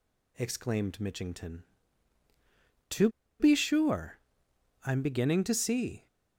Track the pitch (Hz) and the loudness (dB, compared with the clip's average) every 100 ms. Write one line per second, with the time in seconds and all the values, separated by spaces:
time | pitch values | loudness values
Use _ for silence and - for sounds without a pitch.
0 | _ _ _ - 120 - 123 107 101 90 | _ _ _ -8 -6 -6 -2 -2 -2 -4
1 | 101 - 90 85 85 82 - _ _ _ | -8 -6 -8 -8 -10 -12 -18 _ _ _
2 | _ _ _ _ _ _ _ _ _ - | _ _ _ _ _ _ _ _ _ 2
3 | 220 - _ _ 302 294 - 302 311 95 | 2 2 _ _ 4 4 2 2 2 0
4 | 80 - _ _ _ _ _ _ - 131 | -4 -16 _ _ _ _ _ _ -2 -2
5 | 143 123 127 175 190 220 - 247 170 - | 0 0 2 2 2 0 0 -2 -2 -8
6 | _ _ _ | _ _ _